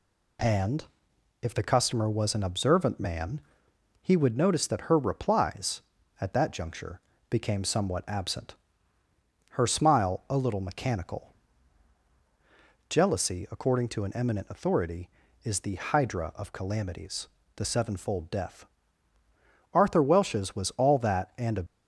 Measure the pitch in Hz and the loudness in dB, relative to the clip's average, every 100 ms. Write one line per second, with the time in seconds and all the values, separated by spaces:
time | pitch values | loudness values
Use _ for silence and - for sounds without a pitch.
0 | _ _ _ - 117 101 95 151 - _ | _ _ _ -2 2 2 0 -2 -6 _
1 | _ _ _ _ 120 - - 127 - 120 | _ _ _ _ -4 -4 2 2 2 0
2 | 110 107 107 113 95 90 127 180 139 - | 0 0 0 0 -2 0 4 4 4 0
3 | 104 82 82 147 _ _ _ _ _ _ | -4 -4 -4 -6 _ _ _ _ _ _
4 | - 180 135 113 156 151 - 104 - 160 | 2 4 4 2 2 2 -2 -4 2 2
5 | 113 - - 214 82 - - - _ _ | 2 -2 0 2 2 -2 -8 -8 _ _
6 | _ _ 95 - 151 - 85 - 85 92 | _ _ -2 0 0 -2 -8 -10 -12 -14
7 | _ _ _ 117 - 101 95 113 98 90 | _ _ _ -2 0 -2 0 -2 -2 -4
8 | - 101 87 - - - _ _ _ _ | -4 -6 -4 -8 -10 -20 _ _ _ _
9 | _ _ _ _ _ - 117 - 156 139 | _ _ _ _ _ 0 0 4 4 6
10 | 92 92 _ 139 127 101 95 - 135 107 | 4 -2 _ -2 0 -2 -6 -4 -4 -2
11 | - - - _ _ _ _ _ _ _ | -4 -10 -12 _ _ _ _ _ _ _
12 | _ _ _ _ _ _ _ _ _ 147 | _ _ _ _ _ _ _ _ _ 2
13 | 190 92 - 90 90 113 131 123 120 - | 4 2 -2 -4 -8 -4 0 2 0 -4
14 | 98 117 123 104 - - 180 165 85 85 | -4 -2 -2 -2 -6 -6 0 0 0 -6
15 | 90 _ _ _ - 101 107 95 - 151 | -12 _ _ _ -6 -4 -4 -8 0 0
16 | 123 95 80 - - - 95 110 95 85 | 2 -2 -6 -8 -12 -6 -4 -4 -4 -8
17 | 87 - - _ _ - 104 120 113 98 | -10 -12 -12 _ _ -8 -2 0 -2 -4
18 | - 95 80 101 87 - - _ _ _ | -4 -4 -4 -6 -6 -12 -20 _ _ _
19 | _ _ _ _ _ _ _ 170 196 175 | _ _ _ _ _ _ _ 2 4 4
20 | 135 180 196 104 98 - 95 - 131 143 | 4 4 4 -4 -4 -4 -6 2 2 4
21 | 113 92 - - 117 101 85 _ | 2 0 -2 -6 -2 -2 -6 _